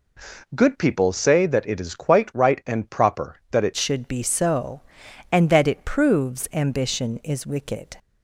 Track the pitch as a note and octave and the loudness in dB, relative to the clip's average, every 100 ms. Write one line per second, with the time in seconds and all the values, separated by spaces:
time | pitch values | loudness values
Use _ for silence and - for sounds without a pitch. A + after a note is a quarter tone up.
0 | _ - - - _ C3+ C4+ - D3 A2+ | _ -20 -20 -20 _ 2 2 4 -2 2
1 | F#2 F#2+ - D#3+ F#3 B2 G2+ G2 F2 - | 0 2 2 4 4 0 -2 -6 -8 -8
2 | - F3+ A3 A#2 B2+ C#3 - A2+ G#2 - | 2 2 2 0 2 2 -4 -6 -6 2
3 | A2+ - - - _ A#2+ G#2 - - C3+ | 2 2 -12 -14 _ 0 0 -4 -4 -6
4 | - B2+ A#2 - E3+ D3 - C3+ _ _ | -6 -6 -4 -2 0 -2 -6 -14 _ _
5 | - - - F3+ E3 D#3+ D3 - - - | -20 -20 -2 2 4 4 4 -2 -4 0
6 | D4 F3 C3 B2+ - D#3 C#3+ C3+ C3 - | 2 2 0 -6 -8 -4 -2 -2 -4 -4
7 | A#2+ A#2 - C#3+ - C#3+ - G#2+ - - | -6 -6 -6 -8 -6 -8 -8 -10 -10 -20
8 | _ _ | _ _